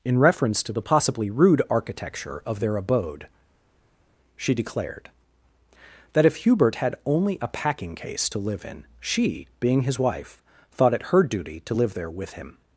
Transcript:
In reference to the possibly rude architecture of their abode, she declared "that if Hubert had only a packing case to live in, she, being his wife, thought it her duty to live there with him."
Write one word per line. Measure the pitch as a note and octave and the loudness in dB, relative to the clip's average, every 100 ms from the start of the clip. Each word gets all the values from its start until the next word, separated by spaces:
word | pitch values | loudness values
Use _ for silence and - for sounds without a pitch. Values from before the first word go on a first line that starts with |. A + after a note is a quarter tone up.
In | B2+ B2 | 0 6
reference | D3 - A#2+ G#2 | 6 4 0 0
to | - | -4
the | A2 | -8
possibly | - D#3 - A#2 G#2 | 2 2 2 -2 -4
rude | A2+ F#3+ D3+ - | 4 6 6 2
architecture | A#2 - - E2 - - C#2 | -2 -2 -10 -10 -12 -12 -10
of | - G#2 | -8 -4
their | G#2+ | -2
abode, | G#2+ G2 B2+ E2+ D2 - _ _ _ _ _ _ _ _ _ _ _ | -2 0 0 0 -10 -18 _ _ _ _ _ _ _ _ _ _ _
she | - | -2
declared | A#2 - - D#2 - - _ _ _ _ _ _ _ - - _ | -2 -2 -6 -8 -10 -18 _ _ _ _ _ _ _ -20 -20 _
"that | D#3 D#3 | 4 4
if | - | 4
Hubert | A3+ A3+ A#2+ | 2 4 4
had | - B2+ - - | 2 -4 -4 -2
only | D3+ G3+ F#3+ | 0 0 -2
a | - | -6
packing | - D3+ C#3+ F2 | -2 -4 -4 -8
case | D#2+ - - - | -10 -10 -6 -4
to | G#2+ | -4
live | G2+ G2+ | -4 -6
in, | - - - - | -10 -14 -18 -16
she, | - - A#3 D2 - _ | -6 0 0 -2 -12 _
being | B2 C3+ | 2 2
his | B2+ B2 | 0 0
wife, | B2+ D2 - - _ _ _ | -2 -2 -12 -20 _ _ _
thought | - B2+ | 4 4
it | A2+ - | 4 2
her | F3+ | 2
duty | D3 G2+ D#2+ D#2 | 4 -2 -6 -12
to | - | -4
live | A#2 A#2 | 0 0
there | F#2+ E2 | -2 -8
with | F2 F#2 | -8 -10
him." | - C2+ - _ | -10 -16 -18 _